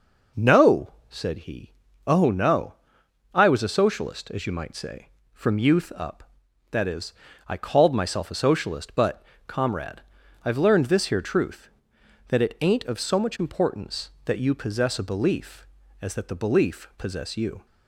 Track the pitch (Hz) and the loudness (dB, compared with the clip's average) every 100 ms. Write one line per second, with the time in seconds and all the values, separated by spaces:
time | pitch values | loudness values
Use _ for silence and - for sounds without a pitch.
0 | _ _ _ 107 113 190 294 82 65 - | _ _ _ 0 6 8 8 6 -2 -18
1 | _ - 92 80 - 62 - _ _ _ | _ -8 -8 -8 -10 -16 -16 _ _ _
2 | - 165 151 95 120 139 - _ _ _ | 0 4 4 2 2 2 -2 _ _ _
3 | _ _ _ 180 202 123 107 - 208 - | _ _ _ 4 4 4 0 2 0 0
4 | - - - 104 - 87 82 - - - | -8 -10 -10 -8 -6 -6 -8 -10 -12 -14
5 | _ _ _ _ 120 104 127 170 - - | _ _ _ _ -2 2 4 2 0 -10
6 | 78 - - _ _ _ _ 117 92 85 | -12 -12 -20 _ _ _ _ -2 -2 -4
7 | - _ - - - 92 - 143 165 123 | -10 _ -20 -20 -10 -10 2 4 6 4
8 | 90 104 90 87 131 156 107 73 - - | -2 -4 -6 -2 0 0 -2 -8 -6 0
9 | 107 - _ _ - - 131 92 71 - | 0 -2 _ _ -10 -4 -2 -2 -8 -14
10 | _ _ _ _ 120 120 185 202 123 190 | _ _ _ _ -6 0 4 4 4 0
11 | - 98 - - - - - _ _ _ | 0 -2 0 -2 -2 -8 -20 _ _ _
12 | _ _ - 123 117 - 165 233 - 113 | _ _ -2 0 0 0 0 0 -2 -8
13 | - 190 220 - 165 - 175 - - - | -2 -2 -2 -4 -8 -2 -2 -2 -10 -12
14 | - - - 104 131 139 117 104 123 - | -12 -12 -6 -2 0 -2 -4 -2 -2 -2
15 | 98 98 147 190 - - - _ _ - | -4 0 0 -2 -8 -20 -20 _ _ -12
16 | 98 - - 90 107 160 113 - - _ | -8 -8 -8 -6 0 2 0 -4 -20 _
17 | 98 90 - - 110 98 _ _ | -8 -8 -8 -6 -6 -8 _ _